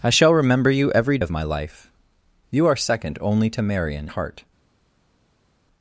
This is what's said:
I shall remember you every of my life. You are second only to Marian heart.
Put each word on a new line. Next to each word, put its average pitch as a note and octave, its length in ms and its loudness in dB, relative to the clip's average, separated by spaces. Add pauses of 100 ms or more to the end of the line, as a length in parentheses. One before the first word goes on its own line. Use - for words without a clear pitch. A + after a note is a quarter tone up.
I B2 60 0
shall D#3+ 240 4
remember C3 380 4
you C#3 220 0
every B2+ 260 2
of E2+ 120 -4
my D#2+ 140 -4
life. D2+ 480 -6 (600)
You D#3 160 2
are C#3+ 80 2
second G#2+ 440 -4
only G#2+ 300 0
to A2 140 -4
Marian D#2+ 440 -4
heart. - 400 -10 (1400)